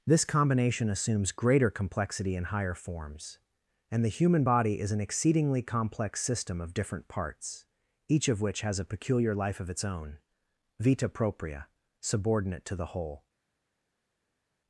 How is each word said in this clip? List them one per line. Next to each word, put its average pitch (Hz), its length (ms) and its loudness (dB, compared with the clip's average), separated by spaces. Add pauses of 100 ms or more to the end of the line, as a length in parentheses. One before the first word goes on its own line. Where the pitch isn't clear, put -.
This 160 180 6
combination 127 640 2
assumes 101 420 0
greater 123 380 4
complexity 95 680 -2
in 87 100 -4
higher 98 280 -2
forms, 78 640 -10 (540)
and 117 120 2
the 113 60 2
human 165 360 4
body 120 360 2
is 101 120 -2
an 107 100 0
exceedingly 147 600 2
complex 110 600 -4
system 92 400 -4
of 85 100 -8
different 98 380 -6
parts, - 560 -8 (420)
each 147 220 4
of 101 100 0
which 104 220 -2
has 101 180 -2
a 92 60 -4
peculiar 117 500 0
life 101 240 -2
of 90 100 -6
its 90 140 -6
own, 78 340 -6 (640)
vita 123 300 2
propria, 80 580 -4 (320)
subordinate 101 640 0
to 101 120 -6
the 85 160 -6
whole. 78 320 -6 (1500)